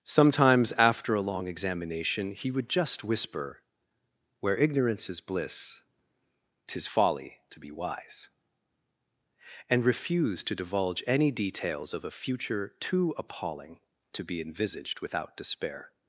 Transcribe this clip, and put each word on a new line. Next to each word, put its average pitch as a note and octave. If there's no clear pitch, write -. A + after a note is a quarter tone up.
Sometimes, C3
after A#2
a G#2
long F#2+
examination, F2
he A#2
would B2+
just -
whisper, D#2+
"Where G2
ignorance C3
is F2
bliss, -
'tis -
folly D2+
to -
be D2
wise," D#2
and B2
refuse B2
to G2+
divulge F#2
any C#3
details F2+
of E2+
a E2
future A#2+
too F3+
appalling D#2+
to F#2
be E2+
envisaged D#2+
without D#2+
despair. -